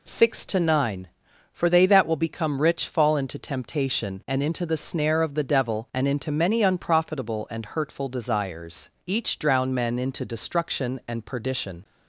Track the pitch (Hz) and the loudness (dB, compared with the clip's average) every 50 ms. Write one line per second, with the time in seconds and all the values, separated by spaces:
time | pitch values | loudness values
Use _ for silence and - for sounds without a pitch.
0 | _ - - - 233 233 - - - - - 185 170 160 160 151 131 113 98 92 | _ -16 4 4 4 4 4 -10 -10 -2 0 0 2 4 4 2 2 0 -2 -4
1 | 92 - _ _ _ _ _ _ _ _ _ - - 170 170 175 185 185 202 196 | -8 -12 _ _ _ _ _ _ _ _ _ -2 0 4 6 6 6 8 6 6
2 | 160 165 165 139 165 156 - - 170 151 143 131 147 165 170 - - - - 170 | 6 4 0 0 0 -4 -2 -2 -2 -2 0 2 2 2 2 0 -6 -4 2 2
3 | 151 151 156 147 135 131 - 139 - - 143 131 123 - - 156 135 135 - - | 4 4 4 2 -2 -4 -6 -10 -6 -4 -4 -4 -4 -4 -2 -2 -2 0 -2 -2
4 | 117 98 95 95 - - 135 135 139 151 165 - 180 156 160 151 - - - 165 | -4 -4 -6 -8 -6 -2 -2 0 0 0 0 -2 0 -2 -2 -2 -2 -4 -2 0
5 | 151 156 156 160 165 151 139 151 139 127 143 135 127 117 110 107 113 _ - 131 | 2 2 2 2 0 0 0 -2 0 2 2 2 2 2 -2 -2 -4 _ -2 0
6 | 131 139 139 143 - 151 147 151 165 190 220 233 214 190 190 175 - - 165 160 | 0 2 0 0 -2 -2 0 0 2 2 2 4 4 2 2 0 0 2 2 2
7 | 160 - - 139 120 107 110 107 107 - 113 113 110 - - 160 151 - - - | 2 -2 -6 -6 -4 -4 -4 -4 -4 -4 -6 -8 -8 -4 -4 -4 -4 -4 -4 -6
8 | 139 131 123 127 107 127 113 107 101 95 82 82 85 85 - - - - _ _ | -6 -4 -4 -4 -2 0 0 0 0 -2 -6 -8 -10 -12 -12 -14 -18 -20 _ _
9 | _ - 190 233 220 - - _ - 151 135 131 131 131 131 127 120 117 120 123 | _ -4 -4 -2 -2 -4 -6 _ 2 2 4 4 2 0 0 0 0 0 0 0
10 | 127 135 131 - 127 101 117 113 - - - 170 165 - - - 139 120 131 135 | -2 -2 -4 -4 -6 -6 -6 -8 -8 -2 -2 -2 -2 -2 -4 -4 -2 -4 -4 -6
11 | _ - 120 117 107 - - 120 107 131 131 - - 101 87 85 98 _ _ _ | _ -6 -6 -6 -6 -6 -8 -4 -2 -2 -4 -4 -6 -8 -8 -10 -14 _ _ _
12 | _ | _